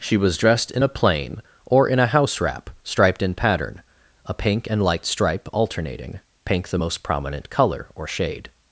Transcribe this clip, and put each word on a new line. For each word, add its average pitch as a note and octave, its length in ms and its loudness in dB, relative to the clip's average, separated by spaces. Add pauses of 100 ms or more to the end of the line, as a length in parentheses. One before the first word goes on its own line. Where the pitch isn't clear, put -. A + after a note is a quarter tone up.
She - 140 0
was F#2+ 180 2
dressed A2+ 360 2
in B2+ 120 0
a C#3 60 4
plain, E2+ 540 0 (240)
or C3 240 4
in B2+ 100 2
a B2 80 4
house C#3+ 320 2
wrap, C2 300 -4 (140)
striped - 380 4
in F#2 120 0
pattern, F2+ 480 0 (460)
a A2 60 -6
pink G#2+ 360 -2
and G#2+ 120 0
light E2+ 240 0
stripe E2 460 -2
alternating, D#2+ 720 -4 (240)
pink F2+ 240 -2
the F#2 80 0
most E2 260 -2
prominent C#2+ 480 -4
color - 460 0
or D2+ 100 -8
shade. - 460 -6 (200)